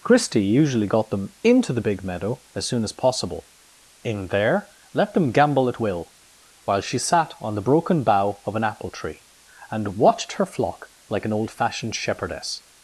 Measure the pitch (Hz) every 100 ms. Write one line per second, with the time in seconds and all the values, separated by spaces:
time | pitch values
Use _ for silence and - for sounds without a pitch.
0 | - 240 - 117 98 120 156 120 104 110
1 | 107 101 95 - 226 254 240 120 107 95
2 | 92 87 98 123 _ 101 - 123 107 -
3 | 131 127 98 80 - _ _ - _ _
4 | 117 104 90 101 110 190 - - - 135
5 | 208 - 147 143 147 135 123 - 110 87
6 | 80 _ _ _ _ _ - 101 - 127
7 | - 170 156 - 110 104 101 156 - 175
8 | 113 101 101 101 - 107 110 107 - -
9 | 82 76 - _ - - - 110 101 95
10 | 165 226 - - 196 - 92 - - _
11 | _ 104 110 107 110 - 117 - 113 104
12 | - 101 92 73 - - - _